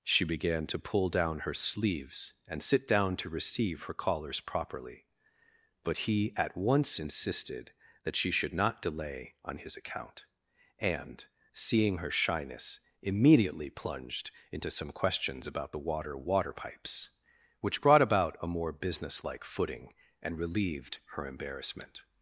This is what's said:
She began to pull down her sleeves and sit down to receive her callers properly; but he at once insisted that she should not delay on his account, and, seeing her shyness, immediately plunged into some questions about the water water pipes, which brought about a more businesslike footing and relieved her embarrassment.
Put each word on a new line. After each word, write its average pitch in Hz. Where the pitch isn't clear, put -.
She -
began 80
to -
pull 95
down 82
her 76
sleeves -
and 78
sit 135
down 101
to -
receive 82
her -
callers 78
properly; 65
but -
he 104
at -
once 131
insisted -
that 78
she -
should 76
not 98
delay 76
on 71
his -
account, -
and, 67
seeing 107
her 80
shyness, 71
immediately 98
plunged 65
into 85
some -
questions -
about 71
the 76
water 76
water 80
pipes, -
which -
brought 147
about 98
a 87
more 82
businesslike 73
footing 69
and 82
relieved 85
her 71
embarrassment. 67